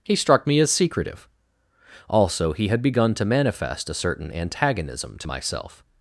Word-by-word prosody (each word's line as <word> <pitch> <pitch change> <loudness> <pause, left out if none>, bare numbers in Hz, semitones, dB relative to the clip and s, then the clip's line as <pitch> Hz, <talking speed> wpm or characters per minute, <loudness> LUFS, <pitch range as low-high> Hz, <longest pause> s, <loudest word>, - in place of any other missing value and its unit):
He 210 - +1
struck 145 -7 +4
me 145 +1 +4
as 155 -2 +5
secretive. 180 -3 0 0.8
Also, 90 -6 +2
he 105 +7 -1
had 115 +3 0
begun 120 -4 +2
to 110 -1 -3
manifest 130 +4 -1
a - - -7
certain - - -4
antagonism 85 - -3
to - - -10
myself. - - -7
115 Hz, 160 wpm, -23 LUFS, 90-145 Hz, 0.8 s, as